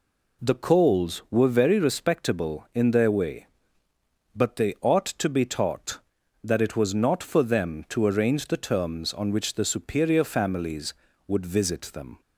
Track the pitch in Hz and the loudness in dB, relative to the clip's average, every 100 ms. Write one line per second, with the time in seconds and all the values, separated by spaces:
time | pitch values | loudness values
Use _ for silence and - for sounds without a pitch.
0 | _ _ _ _ 120 123 - 175 160 95 | _ _ _ _ -2 -2 4 6 6 4
1 | 85 - _ 110 131 120 131 214 151 - | 0 -6 _ 2 4 4 4 4 2 0
2 | - 170 - 90 80 78 - 120 120 117 | -2 0 -2 -2 -4 -6 -6 0 2 4
3 | 113 104 82 62 _ _ _ _ _ _ | 4 2 -2 -6 _ _ _ _ _ _
4 | _ _ _ 104 120 - 104 - 117 175 | _ _ _ -2 -2 0 -4 0 0 0
5 | - - 160 135 123 - 95 - - - | -2 -6 -2 0 -2 -2 -2 -4 -12 -14
6 | _ _ _ _ 113 110 110 113 101 104 | _ _ _ _ -2 0 0 0 0 0
7 | 120 180 - 165 120 113 85 78 - - | 0 -2 0 0 2 0 0 -6 -6 0
8 | 104 101 110 147 - 165 - 101 85 82 | 0 2 0 0 -2 -6 -2 -2 -2 -6
9 | 80 - 104 104 - - 104 113 - 139 | -8 -4 -2 -2 -4 -4 -4 -4 -4 -2
10 | 160 160 151 127 98 90 82 78 73 - | 2 0 0 -2 -2 -2 -4 -6 -10 -14
11 | _ _ - 98 90 98 92 85 - - | _ _ -2 -2 0 0 0 -4 -10 -14
12 | 65 58 _ | -14 -18 _